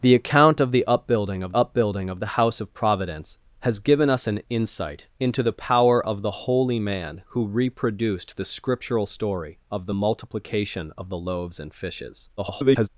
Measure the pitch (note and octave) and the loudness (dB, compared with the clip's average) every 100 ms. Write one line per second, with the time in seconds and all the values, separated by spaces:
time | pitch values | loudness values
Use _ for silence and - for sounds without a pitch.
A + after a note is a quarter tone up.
0 | B2+ B2 - C#3+ D#3 D3+ C3 B2 A#2 A#2+ | 8 6 6 6 6 6 2 2 2 0
1 | - A2+ G2+ F#2+ F#2 G#2+ B2 A#2+ G#2+ G2 | 2 0 0 -4 -2 0 2 2 0 -2
2 | F#2+ F#2 G#2+ - A#2 - G2+ - A2 G2+ | -6 -6 -4 2 0 0 -10 -2 0 0
3 | F2 D#2 - - _ _ B2 G#2 C#3+ D3 | -2 -8 -12 -18 _ _ -4 -2 2 4
4 | D3 C3 - G#2 - A#2 A2+ - D#2+ D2 | 4 2 0 -4 -2 -2 -2 -4 -8 -8
5 | - _ B2+ A#2+ A#2 - - B2 B2 A#2+ | -18 _ -2 0 -2 -4 0 4 6 4
6 | - G2+ G#2 - - B2+ B2+ A#2 G2+ F#2+ | 0 -4 -4 -6 0 0 2 0 -2 -4
7 | D#2+ E2+ - B2 G#2+ G#2+ B2+ - A#2+ G#2 | -6 -12 -6 -4 -2 0 -2 -2 -4 0
8 | A2+ F#2 - - G2 - - B2 - A#2 | -2 -2 -8 -8 -8 -6 -4 -4 -2 -2
9 | G2+ - G#2+ F#2 D#2 - _ G#2 F2+ G2 | -2 -4 -4 -4 -6 -14 _ -8 -4 -2
10 | G#2 A2+ - G#2+ - G#2+ G2+ F#2+ D#2+ - | 0 -2 -6 -10 -4 -4 -4 -6 -10 -12
11 | F#2 F2+ F2 F2+ F2 F2 D2+ - F2+ - | -10 -8 -6 -6 -6 -10 -14 -10 -10 -10
12 | B1 - - - G2+ - C3+ C3+ G#2+ | -14 -16 -16 -8 -8 0 4 4 2